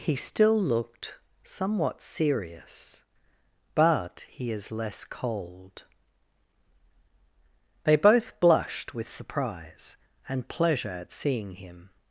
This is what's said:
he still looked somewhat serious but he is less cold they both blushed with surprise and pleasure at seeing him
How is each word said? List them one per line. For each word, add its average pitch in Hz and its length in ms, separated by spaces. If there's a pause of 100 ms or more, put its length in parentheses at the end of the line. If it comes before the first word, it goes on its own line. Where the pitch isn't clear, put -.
he 147 120
still 220 440
looked 120 600 (240)
somewhat 190 580
serious - 1000 (720)
but 151 520
he 123 220
is 107 220
less 110 320
cold 95 800 (2000)
they 156 140
both 220 420
blushed - 560
with 113 120
surprise - 920 (300)
and 131 200
pleasure 156 420
at 90 220
seeing 113 400
him 90 400 (180)